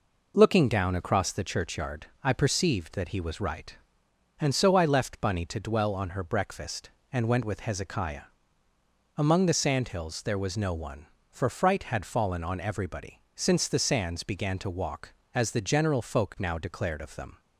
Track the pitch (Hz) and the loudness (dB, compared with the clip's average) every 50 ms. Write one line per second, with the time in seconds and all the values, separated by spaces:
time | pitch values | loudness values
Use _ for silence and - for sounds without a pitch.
0 | _ _ _ _ _ _ - 196 214 214 - 190 147 110 110 104 92 92 92 87 | _ _ _ _ _ _ 6 6 6 8 8 6 6 6 4 2 2 2 0 0
1 | - - 110 98 90 - - - 92 - - 98 82 - - - 80 69 73 78 | 0 2 2 2 2 2 -4 -4 -6 -2 -2 -4 -2 -2 -4 -6 -6 -6 -8 -10
2 | - - _ _ - 131 131 - 147 135 - - - 175 127 92 80 - - 101 | -14 -20 _ _ -2 -2 2 2 2 2 2 2 2 2 0 0 -4 -6 -6 -6
3 | 90 - - 95 82 82 80 - 104 85 78 - - - - - _ _ _ _ | -4 -4 -4 -4 -4 -4 -4 -4 -4 -4 -4 -6 -12 -18 -20 -20 _ _ _ _
4 | _ _ _ _ _ _ _ - 156 143 131 - 202 196 185 190 175 151 143 131 | _ _ _ _ _ _ _ -2 0 0 2 4 4 6 6 6 6 6 4 4
5 | 120 - - _ - 107 95 87 85 - - 110 92 107 110 110 104 107 98 92 | 2 0 -6 _ -2 0 0 0 -2 -4 -6 -8 -4 0 0 2 2 2 0 -2
6 | 98 87 92 101 92 - - 101 95 - - - 78 78 - - - - _ _ | -4 -4 -4 -6 -4 0 0 0 0 -2 -6 -12 -10 -10 -10 -12 -12 -16 _ _
7 | _ _ - 127 113 113 120 123 117 107 95 - - 113 107 95 98 - - 110 | _ _ -2 -2 2 2 2 0 0 -2 -6 -4 -4 -4 -4 -4 -6 -6 -4 -4
8 | 92 78 71 69 - - _ _ _ _ _ _ _ _ _ _ _ _ _ _ | -4 -4 -6 -8 -14 -20 _ _ _ _ _ _ _ _ _ _ _ _ _ _
9 | _ _ _ - 147 151 160 180 190 175 160 - - 151 135 131 123 - - 87 | _ _ _ 0 4 4 4 4 4 4 2 2 2 2 2 2 0 -2 -4 -8
10 | 80 80 78 - - 120 104 98 98 95 87 107 104 92 87 80 80 71 69 71 | -8 -8 -10 -8 -4 -2 -2 -2 -2 -2 -2 -2 -2 -2 -2 -4 -6 -8 -10 -14
11 | 78 _ _ _ _ _ _ - 147 117 - - - 185 202 185 - - 123 107 | -18 _ _ _ _ _ _ -2 -2 -2 0 2 2 2 2 2 -2 -4 -4 -4
12 | - - - 123 110 95 90 85 85 87 92 90 82 104 - - 95 - - 73 | -4 -2 -2 0 0 0 -2 -2 -4 -4 -6 -4 -4 -4 -4 -4 -6 -6 -6 -10
13 | - - - _ _ _ _ - - - 180 160 - - - 131 - - 156 120 | -12 -14 -20 _ _ _ _ -4 2 2 2 2 2 0 0 0 2 2 0 0
14 | 92 85 85 82 - - 104 - 104 98 95 92 - 98 87 90 90 78 76 - | 0 -2 -4 -6 -4 -6 -4 -2 -2 -2 -2 -2 -4 -6 -4 -2 -4 -4 -6 -10
15 | - - - _ _ _ _ 123 117 - - 127 98 - 147 147 160 160 147 123 | -14 -20 -20 _ _ _ _ 0 0 0 0 -2 0 2 2 2 2 2 0 0
16 | - - - 131 101 - - - - 87 85 80 73 - - - 110 87 78 73 | -2 0 0 0 0 0 -4 -4 -4 -2 -2 -4 -6 -8 -6 -4 -2 -2 -2 -4
17 | 76 - - - 69 - - - _ _ _ | -8 -12 -10 -12 -12 -12 -14 -20 _ _ _